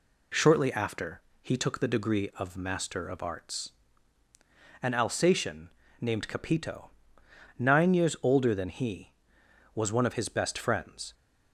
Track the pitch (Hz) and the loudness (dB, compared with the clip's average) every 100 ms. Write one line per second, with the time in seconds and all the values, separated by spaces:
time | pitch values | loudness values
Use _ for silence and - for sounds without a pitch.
0 | _ _ _ - 151 151 131 107 101 - | _ _ _ 4 6 6 2 -2 -4 -4
1 | 85 85 _ _ - 127 139 - 127 117 | -8 -10 _ _ -4 -2 -2 -2 -2 0
2 | 110 107 98 - 92 92 92 92 - 95 | 0 0 -2 -8 -8 -6 -6 -6 -6 -8
3 | 87 92 87 82 - - - _ _ _ | -8 -8 -8 -8 -10 -10 -10 _ _ _
4 | _ _ _ _ _ _ - - 127 120 | _ _ _ _ _ _ -20 -6 -2 0
5 | 110 - 170 180 - 78 85 _ _ _ | 0 4 4 4 0 -8 -16 _ _ _
6 | 120 110 - - - 160 - - - - | -2 -2 -4 -8 -2 -2 -2 -10 -16 -20
7 | _ - _ - - - 127 147 175 180 | _ -20 _ -20 -20 -2 4 6 6 4
8 | 165 - 127 135 123 98 95 - 123 90 | 2 2 2 4 4 0 -4 -4 -6 -6
9 | - _ _ _ _ _ _ - 110 117 | -14 _ _ _ _ _ _ -4 0 2
10 | 120 - 101 113 92 - - 104 - - | 2 0 -2 -2 -2 -2 0 0 -2 -14
11 | - _ _ _ _ | -16 _ _ _ _